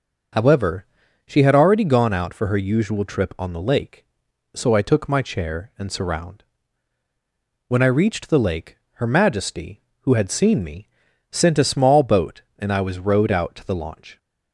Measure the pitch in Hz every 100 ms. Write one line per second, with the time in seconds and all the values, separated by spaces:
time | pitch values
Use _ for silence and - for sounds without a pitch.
0 | _ _ _ 113 120 151 95 92 _ _
1 | _ _ _ 147 139 139 170 214 185 123
2 | 117 92 85 - 101 104 98 113 104 104
3 | 101 - 92 - 92 85 98 135 - _
4 | _ _ _ _ _ - 131 107 104 151
5 | - 139 123 - 80 80 101 - 98 -
6 | 90 80 87 98 _ _ _ _ _ _
7 | _ _ _ _ _ _ _ 123 131 127
8 | 214 - - 151 104 82 - _ _ _
9 | 117 147 208 104 - - 85 98 _ _
10 | - 117 101 - 208 180 82 82 - _
11 | _ _ _ - 170 151 135 - 131 147
12 | 127 101 78 - _ _ 101 98 95 90
13 | 95 101 107 92 82 - - 90 78 -
14 | - - _ _ _